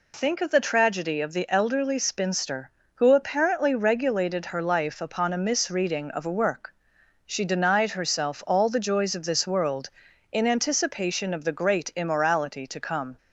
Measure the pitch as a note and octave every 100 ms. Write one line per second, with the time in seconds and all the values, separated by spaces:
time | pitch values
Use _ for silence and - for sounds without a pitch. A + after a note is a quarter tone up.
0 | _ - C4+ F4 E4+ D4 - A3+ A3+ F#3+
1 | E3 D3+ D3+ E3+ - F#3+ A3+ C4+ C#4 C4+
2 | - - F#3+ F#3 - C3+ C3 _ _ _
3 | A#3+ C#4 C#4 C#4+ E4 F4+ C#4+ B3+ G#3+ A#3
4 | C4+ G#3 F3+ F3 F3 F3 E3+ F3 D3+ -
5 | E3 - F3 F3+ G3 A#3 - F3+ F#3 D3+
6 | D3 - D#3+ F#3 G#3+ - - _ _ _
7 | _ _ - - F#3 F#3 F3+ G3+ A3 F#3+
8 | E3+ - D3 C#3+ - F#3+ A3+ A#3+ G3+ G3+
9 | G3 F3+ E3 D#3+ - F#3+ D#3 C3+ C3+ _
10 | - _ _ A3 A#3 A#3+ D4 C#4+ D#4+ -
11 | F#3 - F#3+ E3+ D#3 D3 F3+ G3 - -
12 | E3+ D#3 D#3 E3 D3 C#3 C3 D3+ - D#3+
13 | C3 B2+ _